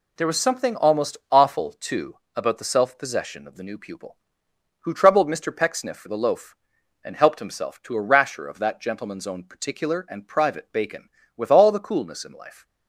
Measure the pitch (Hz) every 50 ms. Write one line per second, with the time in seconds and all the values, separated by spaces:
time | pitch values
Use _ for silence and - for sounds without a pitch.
0 | _ _ _ - 165 160 160 - - 254 254 254 - 247 220 - 147 151 156 151
1 | 143 - - - _ _ 135 135 139 135 - - 80 73 - _ - - 135 101
2 | 76 64 - _ _ _ _ - 101 117 107 - - - - 131 127 127 - _
3 | - 131 120 101 85 - - 73 71 71 _ 87 92 98 104 - - - 82 80
4 | - - - _ _ _ _ _ _ _ _ _ _ _ _ _ _ 170 156 -
5 | - 190 190 202 175 147 160 160 - 160 - - 165 165 - - - 95 82 -
6 | - 90 104 104 117 117 92 - - - _ _ _ _ _ _ _ _ _ _
7 | _ - 92 - 147 156 151 - 110 95 - - 80 67 - _ _ - 123 110
8 | 101 104 135 139 135 - - - 73 71 73 87 104 107 101 _ - 120 110 -
9 | 117 104 98 95 90 101 92 90 87 _ - _ - 143 - - 165 151 165 180
10 | 190 - 98 104 101 _ - 156 151 147 - - - _ - 113 107 - - 73
11 | _ _ _ _ _ _ _ - 117 - 139 175 208 214 202 202 202 - 220 156
12 | 104 82 73 - - 76 69 - - 64 - - _ _ _ _ _